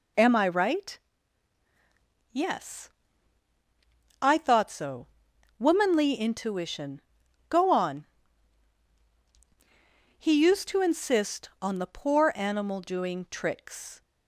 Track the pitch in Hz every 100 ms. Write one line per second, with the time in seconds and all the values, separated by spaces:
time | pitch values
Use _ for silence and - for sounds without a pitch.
0 | _ - 240 240 190 175 196 359 - -
1 | _ _ _ _ _ _ _ _ _ _
2 | _ _ _ 247 349 - - - - _
3 | _ _ _ _ _ _ _ _ _ _
4 | _ _ 262 302 285 233 196 - 143 127
5 | 131 _ _ _ _ _ 254 370 403 320
6 | 294 226 220 226 226 190 170 - 143 139
7 | _ _ _ _ _ 330 381 277 170 139
8 | - _ _ _ _ _ _ _ _ _
9 | _ _ _ _ _ _ _ _ _ _
10 | _ _ - 294 330 403 - 392 359 311
11 | - 233 208 - - _ 190 190 180 -
12 | 285 294 311 - 202 208 202 196 - 185
13 | 180 180 180 - 170 - - - - -
14 | _ _